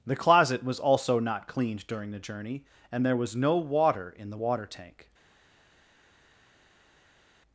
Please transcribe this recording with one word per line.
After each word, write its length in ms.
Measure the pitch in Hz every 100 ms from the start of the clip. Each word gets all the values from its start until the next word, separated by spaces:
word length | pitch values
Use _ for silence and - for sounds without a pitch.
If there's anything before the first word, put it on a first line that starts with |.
The 100 | -
closet 480 | 127 165 170 143 123
was 160 | 123 127
also 400 | 139 135 - 120
not 280 | 117 104 -
cleaned 380 | - 120 104
during 260 | - 110 104
the 80 | 104
journey 440 | - 104 107 139 139 _ _
and 140 | 123
there 100 | 127
was 200 | 123 120
no 220 | 117 139 175
water 560 | 151 147 156 107 90 -
in 120 | 101
the 80 |
water 320 | 107 113 120 104
tank. 420 | - 87 - - _ _ _ _ _ _ _ _ _ _ _ _ _ _ _ _ _ _ _ _ _ _ _ _